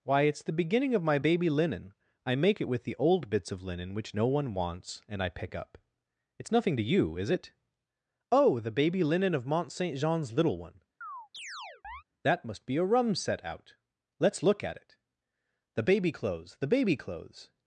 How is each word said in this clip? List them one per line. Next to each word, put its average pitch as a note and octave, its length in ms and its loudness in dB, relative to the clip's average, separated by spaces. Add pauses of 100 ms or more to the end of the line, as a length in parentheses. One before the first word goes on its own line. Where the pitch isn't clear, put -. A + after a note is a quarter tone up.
"Why, C#3 200 4
it's D3+ 180 2
the F3 120 -4
beginning A3 420 2
of F#3+ 80 0
my D3+ 160 4
baby E3+ 320 2
linen; C3+ 420 0 (320)
I B2+ 100 0
make F3 280 2
it A#2 80 -2
with B2 140 -2
the A#2+ 120 -6
old B2+ 320 2
bits G2+ 240 -2
of F#2 100 -8
linen F2+ 300 -6
which G#2+ 220 -8
no G#2 120 2
one C3+ 280 0
wants, F2 520 -4
and G2+ 160 -6
I F#2 60 0
pick - 260 -8
up. - 220 -10 (600)
It's - 140 -6
nothing A3 260 2
to A2 40 0
you, G#2 360 2
is G2 100 -4
it?" - 240 -4 (800)
"Oh, A#3+ 280 6
the A2 120 -4
baby E3 320 2
linen F3 300 2
of B2+ 100 -2
Mont D3+ 280 -2
Saint E3 260 -4
Jean's D#3 340 0
little C3 240 2
one! E2+ 240 -14 (1400)
That - 240 0
must - 220 -12
be C3 80 -2
a E3+ 80 2
rum A3+ 320 0
set - 280 -4
out!" E2 300 -12 (460)
"Let's F3+ 240 0
look G3 200 2
at E2 120 -6
it." - 200 -20 (760)
"The A2+ 80 -2
baby F3+ 300 4
clothes! F2 460 -6
The C3+ 100 -2
baby G#3 280 4
clothes!" - 540 -12 (160)